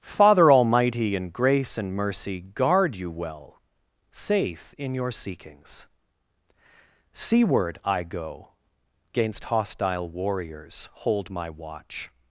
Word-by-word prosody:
Father 205 -7 +7
Almighty 120 -4 +4
in 90 -1 -5
grace 130 +7 +1
and 95 -4 -5
mercy 100 -2 -4
guard 160 - +2
you 90 -2 -7
well, 80 -3 -10 0.5
safe 195 - -2
in 135 -2 -5
your 125 -1 -3
seekings. 80 -9 -10 1.3
Seaward 160 - +2
I 100 -3 0
go, 85 -1 -10 0.6
'gainst 110 -3 -2
hostile 95 -5 -2
warriors 85 -4 -6
hold 100 -5 -3
my 85 -3 -7
watch." 80 -1 -11
100 Hz, 105 wpm, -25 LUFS, 85-125 Hz, 1.3 s, Father